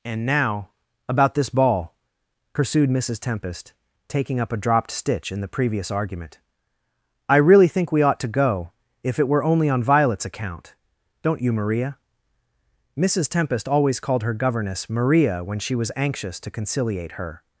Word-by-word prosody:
"And 115 -1 -6
now, 115 -8 0 0.4
about 135 +2 +3
this 145 -5 0
ball," 120 -10 +1 0.6
pursued 145 0 +2
Missus 125 -4 -1
Tempest, 100 -8 -7 0.3
taking 135 -2 -3
up 115 -1 -3
a 115 - -2
dropped 115 +2 +1
stitch - - -3
in 100 +1 -6
the 100 - -6
previous 110 -5 -3
argument; 95 -6 -6 0.9
"I 140 - +7
really 180 +6 +9
think 175 0 -2
we 155 -1 +3
ought 140 -1 +3
to 125 -3 -5
go, 110 -12 0 0.3
if 125 -2 -3
it - - +3
were 145 +1 +2
only 160 -1 +3
on 130 -3 +1
Violet's 140 -5 +3
account. 95 -7 -10 0.5
Don't 160 -4 -1
you, 125 -1 0
Maria?" 115 +6 -2 1.0
Missus 180 0 +1
Tempest 140 - -2
always 140 -2 +2
called 130 -4 -1
her 120 +1 -2
governess 115 -5 -3
Maria 120 - +2
when 105 +3 -6
she 130 +6 -3
was 115 -2 -2
anxious 135 -10 -4
to - - -11
conciliate 105 - -4
her. - - -10
125 Hz, 165 wpm, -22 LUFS, 105-140 Hz, 1.0 s, really